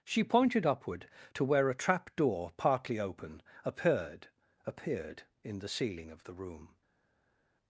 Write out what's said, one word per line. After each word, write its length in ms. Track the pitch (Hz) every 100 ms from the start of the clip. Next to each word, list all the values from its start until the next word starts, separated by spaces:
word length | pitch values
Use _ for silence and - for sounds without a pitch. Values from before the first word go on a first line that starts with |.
She 200 | - 226
pointed 420 | - 233 262 233
upward, 420 | 160 127 - 87 - - -
to 100 | -
where 260 | 135 143 135
a 60 |
trap 420 | 127 - 185 -
door, 360 | - 139 90 87
partly 440 | - 151 127 - 110
open, 420 | 98 - 80 78 _ -
appeared 640 | 135 - 175 123 80 82 - _ _ _ -
appeared 580 | - 175 110 78 - - _
in 160 | 117 101
the 80 | 98
ceiling 420 | - 123 85 82
of 140 | 80
the 100 | -
room. 420 | 90 92 80 80 _ _ _ _ _ _ _ _ _